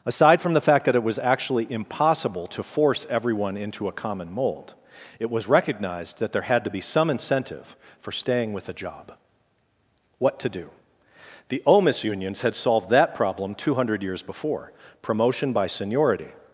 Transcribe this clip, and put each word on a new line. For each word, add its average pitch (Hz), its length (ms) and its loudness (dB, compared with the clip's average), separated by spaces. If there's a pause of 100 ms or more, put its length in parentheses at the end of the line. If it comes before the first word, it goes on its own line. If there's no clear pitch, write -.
Aside 156 360 6
from 170 120 -2
the 151 80 4
fact 143 240 4
that 127 100 6
it 120 80 4
was 110 160 0
actually 127 500 0
impossible 113 800 0
to - 160 -8
force 147 460 0
everyone 107 460 -2
into 104 320 -6
a 92 40 -2
common 95 400 -8
mold, 104 420 -4 (460)
it 113 100 -4
was 113 180 -2
recognized 101 720 0
that 110 140 -2
there 98 80 0
had 120 220 0
to 104 80 -4
be 98 120 -6
some 160 280 0
incentive 127 680 -4 (240)
for 98 120 -12
staying 120 420 -2
with 98 160 -8
a - 40 -10
job. 78 400 -14 (1040)
What 135 220 0
to 123 100 -4
do? 85 200 -10 (800)
The 131 160 -4
omis 170 380 6
unions 98 380 -4
had 113 140 0
solved 110 340 0
that 143 240 4
problem 98 420 -2
two 151 180 -2
hundred 110 280 -2
years 92 200 -6
before. 104 500 -8 (300)
Promotion 120 500 0
by 101 160 2
seniority. 104 680 0 (200)